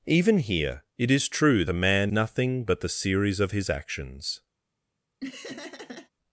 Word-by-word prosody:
Even 185 Hz, +6 st, +4 dB
here 90 Hz, -, -3 dB
it 120 Hz, +1 st, 0 dB
is 135 Hz, 0 st, +3 dB
true 150 Hz, -8 st, +4 dB
a -, -, 0 dB
man 100 Hz, +3 st, +2 dB
nothing 125 Hz, +4 st, -1 dB
but 90 Hz, -, -1 dB
the -, -, -5 dB
series 100 Hz, +1 st, -1 dB
of 100 Hz, -2 st, 0 dB
his 100 Hz, -2 st, -3 dB
actions. 65 Hz, +1 st, -6 dB
105 Hz, 135 wpm, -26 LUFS, 95-130 Hz, -, Even